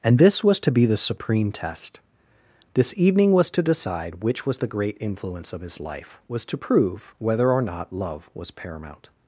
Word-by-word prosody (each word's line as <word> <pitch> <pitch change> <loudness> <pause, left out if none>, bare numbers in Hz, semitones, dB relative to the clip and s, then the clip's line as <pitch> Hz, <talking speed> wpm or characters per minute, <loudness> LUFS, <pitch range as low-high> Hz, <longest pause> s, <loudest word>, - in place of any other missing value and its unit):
And 115 +2 +5
this 190 - +6
was 200 -2 +5
to - - +1
be 120 -1 +4
the 110 -2 +1
supreme 110 0 +2
test. 80 -4 -8 0.7
This 125 -1 +6
evening 195 +2 +4
was 180 -2 +4
to 175 - 0
decide 90 - -1
which 120 +2 -3
was 130 -2 -3
the 125 - -3
great 105 -1 -5
influence 95 -5 -7
of 90 - -10
his 90 -1 -6
life - - -13
was - - -3
to - - -6
prove - - -1
whether 115 +3 0
or 130 +1 +1
not 90 -7 -7
love 85 -4 -9
was - - -11
paramount. 80 -3 -15
110 Hz, 195 wpm, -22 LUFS, 90-130 Hz, 0.7 s, this